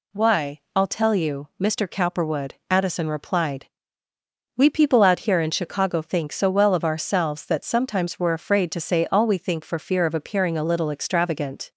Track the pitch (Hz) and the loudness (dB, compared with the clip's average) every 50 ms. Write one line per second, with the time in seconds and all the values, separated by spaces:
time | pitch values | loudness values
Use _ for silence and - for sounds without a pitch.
0 | _ _ _ 196 220 226 214 165 147 143 147 - _ _ _ 196 196 - - - | _ _ _ 0 2 2 2 2 0 -4 -8 -12 _ _ _ -2 0 0 0 0
1 | 220 220 220 190 160 151 143 139 147 _ _ _ 185 214 - - 208 - - - | 0 2 2 2 0 0 -2 -4 -8 _ _ _ -4 -2 -2 -2 -6 -6 -2 -2
2 | 185 175 _ 180 165 156 156 143 139 139 - _ _ _ 185 190 190 180 - - | -2 -2 _ -2 -2 0 -2 -4 -4 -6 -10 _ _ _ 0 0 0 0 -4 -4
3 | 160 156 151 151 - - - 175 165 147 139 135 - _ _ _ _ _ _ _ | -4 -4 -4 -6 -6 -4 -2 -2 -2 -2 -4 -8 -10 _ _ _ _ _ _ _
4 | _ _ _ _ _ _ _ _ _ _ _ - 269 294 - - 302 285 262 233 | _ _ _ _ _ _ _ _ _ _ _ 2 2 2 4 2 2 4 6 6
5 | 208 185 180 - - - 190 170 160 160 - - 180 - - 196 190 185 - 165 | 6 6 4 2 0 0 2 2 0 0 -2 -4 -6 -6 -2 -2 -2 0 -2 -4
6 | 156 _ - 175 156 147 - - 202 190 185 196 208 208 190 165 165 160 156 160 | -4 _ -4 -4 -4 -4 -4 -2 -2 0 2 4 4 4 2 2 0 -2 -2 -4
7 | - - - 185 170 151 151 147 - _ 170 - - - - 233 262 - - 190 | -4 -2 -2 0 0 -2 -4 -6 -4 _ -4 -4 -2 -2 0 0 0 0 -2 -2
8 | 175 175 - _ 180 170 165 160 - - 202 202 185 165 - 165 - - 180 165 | -2 -2 -2 _ -2 -2 -2 -2 -2 0 0 0 0 -2 -4 -8 -4 0 0 0
9 | 165 - - 202 233 226 202 180 _ - 170 160 - - - 156 - - 180 185 | 2 2 2 2 4 2 0 0 _ -4 -4 -4 -4 -6 -6 -6 -4 -2 0 0
10 | 175 160 160 160 _ - - 202 190 175 165 156 151 165 170 165 160 151 147 - | 0 0 0 -4 _ -4 -2 -2 0 0 0 -2 0 0 0 0 0 -4 -4 -6
11 | - - - 170 175 165 156 - 147 135 127 - - - _ | -6 -2 0 0 0 0 -2 -4 -4 -6 -6 -12 -16 -18 _